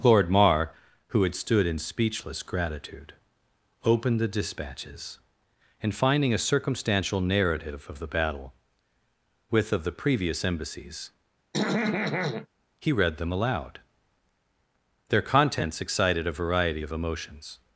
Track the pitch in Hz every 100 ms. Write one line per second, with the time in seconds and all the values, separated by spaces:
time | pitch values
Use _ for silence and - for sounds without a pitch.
0 | 123 110 87 98 101 78 80 - _ _
1 | _ 113 92 - - 110 87 80 - -
2 | 110 110 - - - 92 85 76 - 73
3 | 73 - _ _ _ _ _ _ 117 117
4 | 127 113 110 104 95 - 71 65 - -
5 | - - _ _ _ _ _ _ 107 101
6 | 131 143 139 107 - 143 139 127 - 98
7 | 85 98 90 98 92 78 73 73 - 76
8 | 80 85 80 69 65 _ _ _ _ _
9 | _ _ _ _ _ 113 107 98 82 -
10 | 147 123 87 76 92 82 80 - 85 85
11 | - _ _ _ _ - 214 214 220 214
12 | 196 180 165 113 - _ _ _ 156 123
13 | 85 80 85 92 120 95 62 - _ _
14 | _ _ _ _ _ _ _ _ _ _
15 | _ 110 - 135 147 - 80 - 90 -
16 | 92 85 82 82 85 90 87 78 73 80
17 | 82 80 - 76 - - _